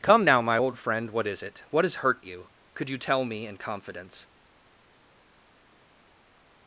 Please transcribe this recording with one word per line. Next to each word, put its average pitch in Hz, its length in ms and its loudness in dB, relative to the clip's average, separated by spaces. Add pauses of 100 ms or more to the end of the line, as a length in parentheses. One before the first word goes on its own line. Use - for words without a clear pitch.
"Come, 214 240 6
now, 135 160 6
my 113 160 2
old 123 240 0
friend, 113 320 -2
what 110 160 -2
is 98 160 -6
it? - 280 -14
What 156 120 2
has 175 140 -2
hurt - 260 0
you? 90 260 -16 (240)
Could 139 160 -8
you 135 80 -6
tell 131 280 0
me 113 200 -8
in 101 120 -14
confidence? 95 720 -12 (2500)